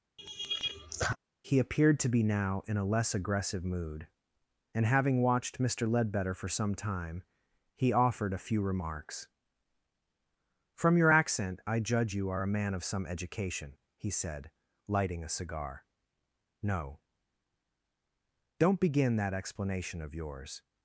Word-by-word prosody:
He 135 Hz, -, +4 dB
appeared 150 Hz, +3 st, +5 dB
to 130 Hz, -, +2 dB
be 115 Hz, -2 st, +4 dB
now 100 Hz, -2 st, 0 dB
in 110 Hz, -1 st, -2 dB
a 100 Hz, -1 st, -1 dB
less 115 Hz, +2 st, +2 dB
aggressive 100 Hz, -1 st, -1 dB
mood, 85 Hz, -4 st, -6 dB, 0.7 s
and 115 Hz, 0 st, +2 dB
having 135 Hz, +1 st, +4 dB
watched 125 Hz, 0 st, +2 dB
Mister 120 Hz, -2 st, +1 dB
Ledbetter 105 Hz, -5 st, +1 dB
for 95 Hz, -, -8 dB
some 100 Hz, +3 st, 0 dB
time, 90 Hz, -3 st, -6 dB, 0.5 s
he 125 Hz, -1 st, +3 dB
offered 120 Hz, -5 st, +3 dB
a 90 Hz, -, -7 dB
few 110 Hz, -2 st, 0 dB
remarks. 90 Hz, -6 st, -5 dB, 1.5 s
"From 170 Hz, 0 st, +5 dB
your 160 Hz, -1 st, +8 dB
accent 125 Hz, -12 st, +5 dB
I 115 Hz, +2 st, +1 dB
judge 115 Hz, -1 st, 0 dB
you 100 Hz, -1 st, -2 dB
are 95 Hz, +1 st, -2 dB
a 100 Hz, +2 st, -1 dB
man 100 Hz, -2 st, -1 dB
of 90 Hz, -, -6 dB
some 95 Hz, -3 st, -3 dB
education," 90 Hz, -5 st, -6 dB, 0.2 s
he 105 Hz, -, -5 dB
said, 80 Hz, -4 st, -4 dB, 0.4 s
lighting 95 Hz, -5 st, -1 dB
a 80 Hz, -, -5 dB
cigar. 75 Hz, -6 st, -6 dB, 0.7 s
"No 85 Hz, -8 st, -4 dB, 1.6 s
DON'T 180 Hz, +4 st, +5 dB
begin 140 Hz, -10 st, +3 dB
that 100 Hz, -2 st, 0 dB
explanation 95 Hz, -3 st, -5 dB
of 75 Hz, -1 st, -11 dB
yours. 75 Hz, -5 st, -9 dB
100 Hz, 135 wpm, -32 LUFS, 90-115 Hz, 1.6 s, your